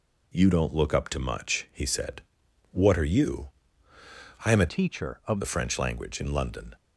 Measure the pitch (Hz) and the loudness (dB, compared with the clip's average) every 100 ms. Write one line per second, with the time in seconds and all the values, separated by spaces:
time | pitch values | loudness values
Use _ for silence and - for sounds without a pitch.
0 | _ _ _ - 95 87 78 78 73 67 | _ _ _ 4 6 6 2 0 2 2
1 | - 71 64 57 - - - - 65 - | -2 -6 -4 -6 -6 -6 -8 -8 -4 -4
2 | - - _ _ _ _ _ - 101 85 | -6 -10 _ _ _ _ _ 2 4 4
3 | 76 107 143 - 69 _ _ _ _ - | 2 2 0 -4 -12 _ _ _ _ -20
4 | - - - - 107 110 85 - 185 - | -20 -20 -20 -6 2 4 4 2 -2 -2
5 | 65 62 - 104 - - 60 - 65 60 | -8 -8 -6 -4 -2 -4 -4 -2 -2 -4
6 | 50 - 69 71 62 53 58 - _ | -8 -6 -2 -2 -2 -6 -14 -20 _